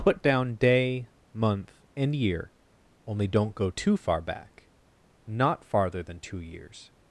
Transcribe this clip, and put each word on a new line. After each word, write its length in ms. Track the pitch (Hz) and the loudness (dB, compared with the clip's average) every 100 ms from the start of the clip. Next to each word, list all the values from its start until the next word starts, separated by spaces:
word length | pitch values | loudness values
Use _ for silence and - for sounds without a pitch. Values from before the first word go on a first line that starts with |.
'Put 220 | - - | 2 2
down 320 | 147 135 127 | 2 2 0
day, 540 | 113 127 127 127 127 120 _ _ | 2 4 4 2 -4 -8 _ _
month, 540 | 110 110 98 92 _ _ | 0 0 0 -6 _ _
and 200 | 143 139 | -4 -2
year, 380 | 147 110 82 - _ _ _ _ _ | 0 0 -2 -6 _ _ _ _ _
only 220 | - 104 101 | -8 -2 2
don't 260 | 104 104 | 2 0
go 160 | - 98 | 0 -2
too 260 | - - 208 | 0 0 0
far 220 | - 82 | 0 -2
back; 520 | 82 - - - _ _ _ _ _ _ - | -2 -8 -12 -20 _ _ _ _ _ _ -10
not 360 | 110 139 165 | 0 2 0
farther 380 | - 107 95 90 | 0 0 0 -2
than 180 | 85 85 | -10 -14
two 200 | - 92 | -10 -10
years. 520 | 82 82 76 - - _ _ | -10 -16 -18 -20 -20 _ _